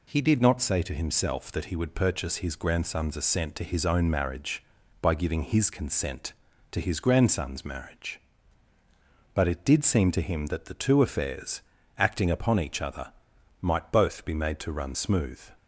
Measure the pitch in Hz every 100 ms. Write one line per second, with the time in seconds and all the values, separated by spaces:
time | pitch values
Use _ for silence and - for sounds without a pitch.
0 | _ 143 135 139 123 127 - 92 85 73
1 | 80 - 85 67 - 78 - 85 82 -
2 | 95 90 87 - 87 - 87 85 82 82
3 | 78 76 - 90 80 - 85 87 85 87
4 | 85 76 69 67 - - _ _ _ _
5 | 85 80 85 80 80 110 107 - 73 -
6 | 78 64 - - _ _ _ - 85 85
7 | 127 127 117 - 67 67 73 67 - -
8 | - - _ _ _ _ _ _ _ _
9 | _ _ _ - 87 85 - 147 - 113
10 | 95 85 76 80 76 78 - - - 139
11 | 123 - 67 64 - - _ _ _ -
12 | 98 - 90 82 - 107 73 - 69 71
13 | 69 _ _ _ _ _ 90 82 - 113
14 | 90 - - 80 78 78 - 73 69 67
15 | - 95 69 62 - -